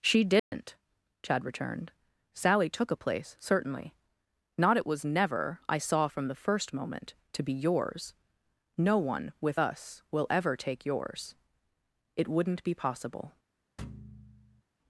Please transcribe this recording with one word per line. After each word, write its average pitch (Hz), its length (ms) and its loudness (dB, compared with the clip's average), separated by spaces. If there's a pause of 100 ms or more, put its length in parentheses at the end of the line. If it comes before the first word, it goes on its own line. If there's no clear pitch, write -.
"She 226 220 4
didn't," - 540 2 (440)
Chad 127 240 0
returned. 131 460 -6 (420)
"Sally 185 360 4
took - 200 -2
a - 60 0
place, - 440 -4
certainly; 147 560 -2 (640)
not 175 180 6
it 160 120 0
was 151 180 -2
never, 151 540 0 (100)
I 156 80 2
saw 156 300 2
from 143 220 -4
the 135 120 -8
first - 320 -2
moment, - 420 -8 (200)
to - 80 -4
be 139 100 -2
yours. 143 600 0 (640)
No 196 180 4
one, 123 460 -2
with 151 180 2
us, - 540 -2
will 151 180 0
ever 170 260 2
take 131 300 -6
yours. - 500 -4 (800)
It 165 120 2
wouldn't 175 360 0
be 175 120 0
possible." - 580 -6 (1600)